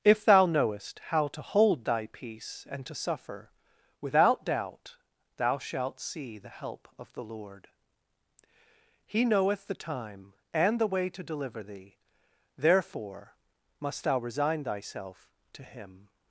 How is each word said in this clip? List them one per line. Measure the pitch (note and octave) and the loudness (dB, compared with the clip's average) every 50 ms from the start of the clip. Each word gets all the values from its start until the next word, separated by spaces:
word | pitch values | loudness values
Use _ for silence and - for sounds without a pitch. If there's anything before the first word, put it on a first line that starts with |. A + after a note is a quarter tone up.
| _ | _
If | G#3 G#3+ - - | 8 6 8 8
thou | A3+ G3+ F#3+ F#3+ | 8 8 8 8
knowest | F3 D#3+ D#3 C3 A2 G#2 G2+ - - - - - - | 6 4 2 2 2 0 -4 -10 -14 -16 -16 -10 -2
how | E3 D#3+ D3+ | -2 -2 -2
to | C#3+ - D#3 | -2 -6 -10
hold | A#2+ - - G3+ A3 A3 F3 B2+ A2 | -12 0 4 4 4 4 4 0 0
thy | C#3 A#2+ A2+ A2 | -2 -2 -2 -2
peace | - - - - A#2 A2 A2 - - - - - - | -8 -14 -14 -12 -12 -12 -12 -14 -14 -14 -16 -12 -10
and | D3 C3+ B2+ | -10 -10 -10
to | - B2+ | -10 -10
suffer, | - - F3+ D#3+ - - - G#2+ G2 G#2 - _ _ _ _ _ _ _ _ _ _ | -6 -4 -4 -4 -4 -6 -12 -12 -12 -14 -18 _ _ _ _ _ _ _ _ _ _
without | - C3+ - D3+ E3+ G#3+ B3 - - | -8 4 6 8 8 8 6 2 0
doubt | F#3 D3 A#2+ G2+ F#2 F#2 _ _ - - _ _ _ _ _ _ _ _ | -2 -2 -2 -2 -6 -8 _ _ -20 -20 _ _ _ _ _ _ _ _
thou | - B2+ A#2+ C3+ C#3 | -2 0 0 0 -2
shalt | - - - C#3 B2+ C3+ C3+ - | -4 -6 -4 -4 -4 -4 -6 -8
see | - - - D3+ C#3+ B2 G#2+ G#2 | -12 -10 -10 -8 -10 -10 -10 -12
the | F#2+ A#2+ | -14 -16
help | - - C#3+ B2+ A2+ - _ - _ | -14 -10 -10 -10 -10 -12 _ -20 _
of | - A#2+ _ _ | -18 -18 _ _
the | B2 B2 | -10 -10
Lord. | G#2+ A2+ A2 G#2 G2+ G2 G2 F#2 _ _ _ _ _ _ _ _ _ _ _ _ _ _ _ _ _ _ _ _ _ _ _ _ _ _ _ _ | -8 -10 -12 -12 -12 -16 -18 -20 _ _ _ _ _ _ _ _ _ _ _ _ _ _ _ _ _ _ _ _ _ _ _ _ _ _ _ _
He | _ - G#3+ B3+ | _ 0 0 2
knoweth | A#3+ A3 G3 F#3+ G3 G3+ - - | 4 2 2 2 2 0 -2 -6
the | - G3 | -10 -10
time | - - E3 D3+ B2+ A2+ G#2+ G2+ G2 G2 G2+ _ _ _ _ - | -8 -6 -6 -6 -6 -6 -8 -12 -14 -16 -20 _ _ _ _ 0
and | D#3 E3 G#3 A#3 A3+ | 0 2 2 2 0
the | A3+ | -2
way | - F#3 F#3 F#3 F#3 | 0 0 -2 -2 -4
to | - - D#3+ | -6 -10 -10
deliver | C#3 D#3+ D3 C#3 B2 A2+ A2+ | -8 -6 -6 -6 -6 -8 -10
thee, | G2+ G2+ G2+ F#2+ F#2+ G2+ _ _ _ _ _ _ _ _ _ _ _ _ _ | -10 -10 -12 -12 -14 -18 _ _ _ _ _ _ _ _ _ _ _ _ _
therefore | - C3 D#3+ F3+ F#3+ F3 - - C#3 G#2+ G2+ F#2+ F#2 G2 A#2 _ _ _ _ _ _ _ _ _ _ | 0 4 4 4 4 2 -2 -10 -8 -8 -8 -10 -12 -16 -18 _ _ _ _ _ _ _ _ _ _
must | D3 C#3+ - - - | -8 -8 -8 -2 -2
thou | D#3+ C3+ B2+ | 0 0 0
resign | A#2 A#2+ A2+ C#3+ C#3+ D#3 D#3+ D#3 C#3 | -2 -4 -2 -2 0 0 0 -2 -4
thyself | B2+ G#2+ G#2 G2+ - - A#2 F#2+ F#2+ F#2 - - _ _ _ _ _ - | -4 -6 -6 -8 -10 -10 -10 -10 -10 -14 -16 -20 _ _ _ _ _ -20
to | - C3 | -18 -18
Him. | - A2+ B2 G#2 F#2+ F#2 F#2+ G2+ G2+ _ _ _ _ | -16 -14 -16 -16 -16 -18 -20 -20 _ _ _ _ _